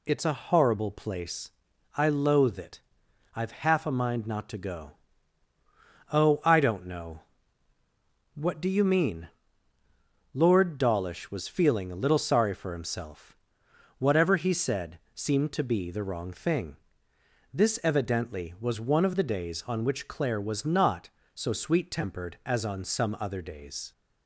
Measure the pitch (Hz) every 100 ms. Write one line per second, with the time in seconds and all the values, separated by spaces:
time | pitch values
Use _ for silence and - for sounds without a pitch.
0 | - 143 165 143 - 175 131 104 107 -
1 | 107 92 85 - - _ _ _ _ -
2 | 156 147 143 147 131 92 82 - _ _
3 | _ _ _ - 113 - 156 156 156 127
4 | 123 120 110 107 - 104 92 85 76 _
5 | _ _ _ _ _ _ _ _ _ _
6 | _ 151 156 147 165 165 135 101 90 87
7 | 82 80 _ _ _ _ _ _ _ _
8 | _ _ _ 143 160 156 180 196 196 185
9 | 139 82 85 _ _ _ _ _ _ _
10 | _ _ _ 131 170 185 185 139 127 107
11 | 92 85 - 98 - - 160 110 92 90
12 | 135 151 - 131 107 95 95 85 82 -
13 | 78 73 - _ _ _ _ _ _ _
14 | 135 151 165 185 180 175 - 101 82 85
15 | _ - - 139 147 - 127 110 87 92
16 | 98 85 90 90 170 151 80 73 _ _
17 | _ _ _ _ _ 135 220 - 165 147
18 | 123 117 120 98 85 90 117 110 117 151
19 | 185 180 147 98 85 82 - 113 117 135
20 | - - 135 107 101 104 151 180 165 87
21 | - _ _ - - 107 - 170 170 -
22 | 104 92 87 - - 120 104 95 92 -
23 | 110 104 101 95 82 73 71 - - _
24 | _ _